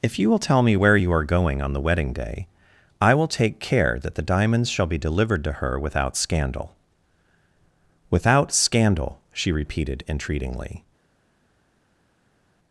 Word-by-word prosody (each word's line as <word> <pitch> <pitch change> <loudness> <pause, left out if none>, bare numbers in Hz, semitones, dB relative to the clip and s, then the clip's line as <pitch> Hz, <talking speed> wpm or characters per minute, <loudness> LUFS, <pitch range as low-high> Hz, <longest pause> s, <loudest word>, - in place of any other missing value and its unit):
If 120 -1 -2
you - - +2
will 225 -2 +4
tell 135 -11 +3
me 115 -3 +4
where 105 +1 +6
you 90 -3 +1
are 80 -2 +2
going 80 -3 0
on 70 0 -4
the 70 - -4
wedding 80 -3 -1
day 95 - -9 0.5
I 110 +4 +7
will 155 +4 +2
take 115 -8 -1
care - - +1
that - - -8
the - - -5
diamonds 110 +8 +1
shall 100 -6 0
be 85 - -3
delivered 90 +3 -1
to - - -3
her 65 +2 -5
without 70 -3 -3
scandal. 70 -6 -3 1.3
Without 135 +11 +3
scandal," 105 - +2
she - - -2
repeated 75 0 -5
entreatingly. 70 -4 -7
90 Hz, 150 wpm, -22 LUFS, 75-115 Hz, 1.3 s, I